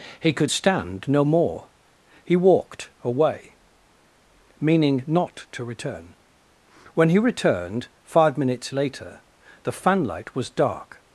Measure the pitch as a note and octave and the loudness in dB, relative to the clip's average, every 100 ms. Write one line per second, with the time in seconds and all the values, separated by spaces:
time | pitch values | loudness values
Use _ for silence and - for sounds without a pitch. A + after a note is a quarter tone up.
0 | - - E3 - D3 - G3 F3+ F2 F#2+ | -20 -4 -2 0 -2 2 0 0 -4 -8
1 | - C#3+ D3 E3 C3 - - _ _ _ | 0 2 4 2 2 -2 -14 _ _ _
2 | _ - - F3+ F#3 E3 - - - _ | _ -20 -2 4 6 4 2 -18 -20 _
3 | A#2+ B2 D3+ G#2 - _ _ _ _ _ | -6 0 0 -2 -14 _ _ _ _ _
4 | _ _ _ _ _ _ D3+ E3 D3 C3+ | _ _ _ _ _ _ 2 4 4 0
5 | C#3+ E3 F3 - - - A#2 A2+ C#3+ F#2 | 0 -2 -2 -10 -18 -12 -12 -10 -10 -10
6 | E2+ - _ _ _ _ _ - - - | -16 -20 _ _ _ _ _ -20 -8 0
7 | E3 F#3 A#3+ - E3+ G2 F2 A2+ - _ | 4 4 2 0 0 0 -4 -8 -10 _
8 | - E3+ D#3 C#3+ C3 B2 - C3+ C#3+ - | 0 4 4 2 -2 -2 -6 -4 -4 -6
9 | F2 - _ _ - - - - F#3 F#3+ | -16 -18 _ _ -20 -10 -10 -2 0 0
10 | B2 E2+ - C#3 A#2 - C3+ F2 - - | -2 -6 -8 -8 -6 -2 -2 -2 -14 -20
11 | _ | _